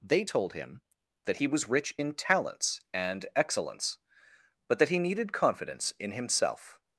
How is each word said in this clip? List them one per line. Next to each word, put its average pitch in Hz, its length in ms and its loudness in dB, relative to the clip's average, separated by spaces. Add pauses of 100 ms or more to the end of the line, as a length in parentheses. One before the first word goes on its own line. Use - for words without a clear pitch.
They 170 240 2
told 107 300 0
him, 71 280 -10 (440)
that 98 120 0
he 143 120 2
was 143 200 0
rich 135 300 0
in 147 180 -2
talents - 680 0 (120)
and 92 320 -2 (100)
excellence - 640 0 (720)
but - 100 2
that 147 100 8
he 180 100 2
needed 196 340 0
confidence - 680 0
in 101 140 -6
himself. - 680 -2 (180)